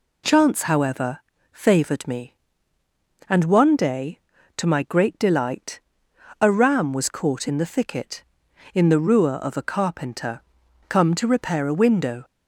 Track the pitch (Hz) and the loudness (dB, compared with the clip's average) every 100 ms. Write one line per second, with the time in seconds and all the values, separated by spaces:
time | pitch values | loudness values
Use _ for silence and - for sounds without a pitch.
0 | _ _ - 302 302 - - 151 139 - | _ _ 0 2 4 0 -2 0 0 -4
1 | 123 147 _ _ _ - - 185 147 143 | -6 -8 _ _ _ -2 2 2 2 -4
2 | - 123 123 _ _ _ _ _ _ _ | -6 -8 -10 _ _ _ _ _ _ _
3 | _ _ _ 185 165 202 294 294 151 131 | _ _ _ 0 2 4 4 2 0 -4
4 | 139 - _ _ _ - 170 147 139 170 | -10 -12 _ _ _ -6 -2 0 0 0
5 | 202 _ 202 156 123 131 - - _ _ | 0 _ 0 0 -2 -6 -12 -20 _ _
6 | _ _ - - 214 202 254 285 151 135 | _ _ -20 0 0 2 2 2 -2 -4
7 | - - 160 127 - 143 165 - - 131 | -6 -4 -4 -2 -4 -4 -2 -4 -4 -8
8 | - - _ _ _ _ - 185 170 156 | -10 -16 _ _ _ _ -6 2 4 4
9 | 165 233 156 131 - 139 - - 190 - | 4 2 2 -2 -6 -6 -6 -4 -4 -4
10 | 131 117 123 117 _ _ _ _ _ 196 | -12 -8 -10 -10 _ _ _ _ _ 2
11 | 165 170 233 247 - 160 139 151 233 214 | 2 0 0 -2 -2 -4 -2 2 2 2
12 | 135 120 - _ | -2 -8 -16 _